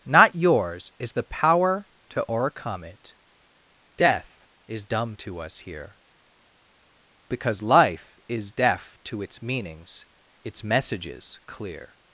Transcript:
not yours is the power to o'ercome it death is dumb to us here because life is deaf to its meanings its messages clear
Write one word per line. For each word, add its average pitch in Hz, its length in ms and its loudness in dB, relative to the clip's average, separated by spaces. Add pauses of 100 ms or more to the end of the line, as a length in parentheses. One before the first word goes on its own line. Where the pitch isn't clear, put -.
not 170 300 6
yours 113 600 2
is 123 140 -6
the 117 120 -2
power 185 640 2 (220)
to - 180 -2
o'ercome 113 560 -4
it 82 300 -20 (840)
death - 480 2 (220)
is 110 180 -8
dumb 113 320 -4
to 87 220 -10
us 80 200 -8
here 78 380 -14 (1300)
because 113 340 -2
life 113 560 4 (100)
is 107 220 -6
deaf 120 540 0
to 107 160 -8
its - 200 -10
meanings 98 640 -8 (380)
its - 200 -8
messages 104 840 -2
clear 87 500 -12 (160)